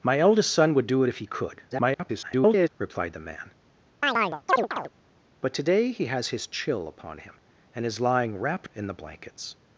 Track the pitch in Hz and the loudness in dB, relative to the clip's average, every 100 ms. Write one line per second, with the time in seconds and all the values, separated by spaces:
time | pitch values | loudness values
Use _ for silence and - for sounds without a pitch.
0 | - 139 180 214 - - 156 139 117 131 | 2 4 6 6 4 4 6 6 4 2
1 | 127 - 110 - 87 - - - 123 139 | 2 -2 -10 -6 -6 -8 -10 0 0 0
2 | 180 110 - 131 208 208 170 _ 98 - | -4 -8 -2 4 4 4 0 _ -8 -4
3 | 87 82 80 76 - _ _ _ _ _ | -6 -8 -14 -14 -18 _ _ _ _ _
4 | 285 226 202 156 - 539 440 - - _ | -2 0 0 -2 0 2 2 -4 -8 _
5 | _ _ _ _ 131 - 147 196 247 233 | _ _ _ _ -4 0 2 4 2 -2
6 | 135 131 - 117 - - - 113 80 - | -4 -2 -4 -6 -6 -6 -4 -4 -4 -10
7 | 85 78 - - _ _ _ 117 117 107 | -16 -14 -18 -20 _ _ _ -6 -6 0
8 | 123 127 120 98 127 - - 107 101 92 | 0 2 0 -4 -4 -6 -10 -10 -8 -8
9 | 78 78 - - - - _ | -14 -14 -18 -16 -16 -16 _